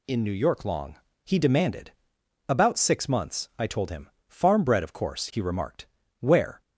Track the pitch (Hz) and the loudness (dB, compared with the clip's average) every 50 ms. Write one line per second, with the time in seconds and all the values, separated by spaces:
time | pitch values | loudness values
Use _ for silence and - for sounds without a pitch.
0 | _ - 131 117 110 104 101 95 123 170 147 - - 104 87 73 71 71 76 - | _ -4 -2 -2 -2 -2 -2 0 0 0 -2 -2 -4 -6 -4 -4 -6 -10 -14 -20
1 | _ _ _ _ _ - 190 180 151 135 127 147 180 143 78 60 - - _ _ | _ _ _ _ _ -2 0 2 4 4 4 4 2 0 -4 -8 -14 -18 _ _
2 | _ _ _ _ _ _ _ _ _ - 139 123 196 240 208 - - - 165 - | _ _ _ _ _ _ _ _ _ -2 2 4 4 2 2 0 2 2 2 0
3 | - - 131 110 80 73 - - - _ _ - 117 110 - 110 98 - 87 76 | 0 -2 -2 -2 -2 -4 -8 -10 -10 _ _ -6 -6 -4 -2 -4 -4 -4 -6 -12
4 | 73 _ _ _ _ _ _ - - 180 202 220 175 127 117 98 82 80 _ - | -12 _ _ _ _ _ _ 2 4 4 4 4 4 4 2 2 2 -2 _ -6
5 | 110 73 69 - - - - 117 95 90 90 90 76 - _ - - _ _ _ | -6 -6 -4 -8 -10 -6 -4 -4 -2 -2 -2 -4 -6 -8 _ -20 -20 _ _ _
6 | _ _ _ _ 120 127 165 151 92 - - - _ _ _ | _ _ _ _ 2 4 4 4 2 -2 -10 -18 _ _ _